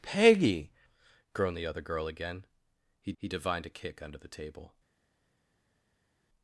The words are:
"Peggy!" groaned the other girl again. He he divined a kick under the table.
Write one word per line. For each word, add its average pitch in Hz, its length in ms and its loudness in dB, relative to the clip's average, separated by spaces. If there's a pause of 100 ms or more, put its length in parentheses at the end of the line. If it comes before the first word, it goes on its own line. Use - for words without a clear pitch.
"Peggy!" 190 720 6 (600)
groaned 92 220 0
the 85 120 -4
other 80 140 -6
girl 80 260 -4
again. 85 400 -8 (540)
He 98 160 -6
he 101 120 -10
divined 85 380 -2
a 78 40 -12
kick - 300 -12
under 76 180 -12
the - 100 -18
table. 73 460 -14 (1700)